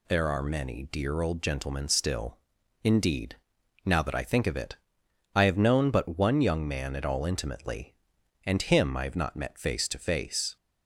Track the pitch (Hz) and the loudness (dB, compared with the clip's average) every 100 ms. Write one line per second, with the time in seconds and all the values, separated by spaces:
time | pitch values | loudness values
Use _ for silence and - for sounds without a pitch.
0 | _ 87 78 71 71 78 65 60 67 76 | _ 0 2 0 -2 -2 -4 -8 -8 -4
1 | 69 78 82 85 - 69 71 69 71 - | -2 0 0 -2 -2 -2 -4 -6 -2 0
2 | - 60 57 - _ _ _ _ 110 110 | 0 -4 -6 -12 _ _ _ _ 4 4
3 | 90 67 - - _ _ _ _ 95 82 | 4 0 -6 -14 _ _ _ _ 0 2
4 | - - 123 123 104 71 53 - _ _ | 2 -4 0 0 2 -2 -8 -14 _ _
5 | _ _ _ 101 98 90 110 131 139 107 | _ _ _ 2 4 4 4 4 4 2
6 | - 85 101 143 113 80 76 67 67 67 | 0 0 2 4 2 2 -2 -4 -4 -4
7 | 73 67 80 90 71 60 - 57 - _ | -2 -2 -2 -2 -4 -8 -8 -8 -10 _
8 | _ _ _ _ - 95 - 170 76 65 | _ _ _ _ -2 -2 4 4 4 -2
9 | 67 87 76 - 69 - - 62 - - | -4 -2 -4 -4 -8 -4 -4 -4 -6 -4
10 | - 80 53 - - - _ _ | -2 -2 -2 -6 -6 -10 _ _